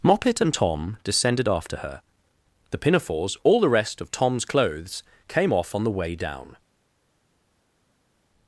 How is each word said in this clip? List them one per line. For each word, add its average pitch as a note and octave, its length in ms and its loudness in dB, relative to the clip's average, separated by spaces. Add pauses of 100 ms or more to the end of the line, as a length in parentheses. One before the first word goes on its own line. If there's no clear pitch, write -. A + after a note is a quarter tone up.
Moppet A3 380 4
and E3 120 2
Tom E2+ 520 -2
descended B2 440 0
after - 300 -2
her; C#2 240 -12 (680)
the - 80 -6
pinafores G2+ 680 0
all G#3 160 6
the G3 80 4
rest A2+ 320 2
of - 120 -10
Tom's B2+ 340 0
clothes F2+ 580 -2 (240)
came F3 240 0
off F#2 240 -2
on G#2 80 -2
the A2+ 60 0
way F2 260 -4
down. C#2+ 400 -10 (1900)